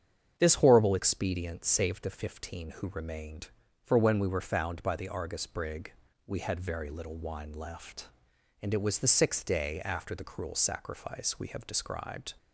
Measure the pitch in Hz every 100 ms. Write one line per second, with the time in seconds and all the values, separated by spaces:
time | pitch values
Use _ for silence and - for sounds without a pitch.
0 | _ _ _ _ 170 - 143 120 107 95
1 | - - 95 90 85 82 - - 92 -
2 | 95 - 104 - - 87 82 - 95 90
3 | 80 80 78 78 - - _ _ - 123
4 | 110 107 98 92 - 95 82 87 95 82
5 | 92 90 87 92 - 87 78 78 101 -
6 | _ _ - 95 - 87 90 82 76 78
7 | 80 80 80 78 76 76 80 82 - -
8 | - _ _ _ _ _ 104 104 104 -
9 | 135 - 156 - - 85 73 80 98 87
10 | - 90 - - 80 - - - - -
11 | - - - - - - - - - 50
12 | - - - - _